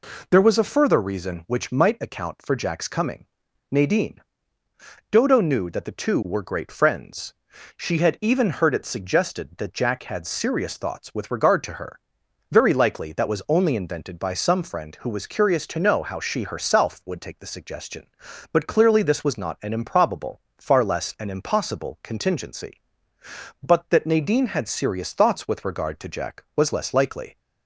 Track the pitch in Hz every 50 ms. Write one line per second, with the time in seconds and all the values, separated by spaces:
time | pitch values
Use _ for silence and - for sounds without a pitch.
0 | - - - - - _ 180 190 196 220 208 226 208 - - 294 294 247 170 123
1 | 98 98 98 92 85 92 87 87 82 - 120 120 - - 127 135 165 202 233 _
2 | - - - - 90 85 - _ _ - 139 117 - 92 82 - - - - 165
3 | 175 131 69 - - _ _ _ _ _ _ _ _ _ 135 143 147 143 202 226
4 | 156 85 - - _ _ _ _ _ _ _ _ _ _ _ _ - - - _
5 | _ _ - 220 262 277 269 240 190 156 139 110 90 87 85 104 - - 104 -
6 | - - 208 143 95 90 90 104 95 - 95 85 78 - - - 156 151 110 73
7 | - 50 - - - - _ _ _ _ _ - - - _ - - - 170 156
8 | 170 170 143 _ - 214 254 254 240 190 139 - 165 156 127 - - - - 113
9 | 92 90 147 165 185 - - - 80 - - - 107 95 _ - 123 120 131 -
10 | - - 107 90 85 - - - - 247 262 156 92 85 - - - 82 - -
11 | - - _ 107 101 - 127 110 127 170 202 160 - - 82 - 87 - - _
12 | _ _ _ _ _ _ _ _ _ _ 151 214 269 226 143 127 123 110 - -
13 | 85 78 78 - 117 - 107 98 - - 151 180 190 165 131 104 92 82 87 82
14 | - - 87 85 - 95 90 - - - 180 185 170 - - 82 78 78 - -
15 | - 123 104 101 - - - - 208 202 180 156 - - - 160 180 208 160 95
16 | 78 - 92 85 - - - 131 101 - - 92 - - - 220 131 90 - -
17 | _ 92 92 87 - 85 80 _ 95 - - 92 82 - 76 73 - - - -
18 | - _ _ _ - - - - - _ - 160 - - - 214 226 226 214 220
19 | 196 143 147 - - 147 127 107 95 82 78 _ - 107 110 113 117 - - 180
20 | 180 120 98 73 71 67 - _ _ _ _ _ - - 143 131 117 98 90 85
21 | - - - - 107 101 95 95 - - - 214 185 - - 80 78 69 73 _
22 | - - 113 104 - 185 180 - - 65 57 - - - - _ _ _ _ _
23 | _ _ _ _ _ - - - - - - _ - 131 175 165 - _ 175 151
24 | - 156 160 160 147 170 214 262 269 196 - 160 113 - - - 143 120 95 92
25 | 87 - - - 202 233 - - - - - - - 98 87 - 80 78 76 _
26 | - 87 - 76 69 58 - - _ _ _ - 156 147 - 80 - - - 131
27 | 139 135 - 76 62 - _ _ _ _ _ _ _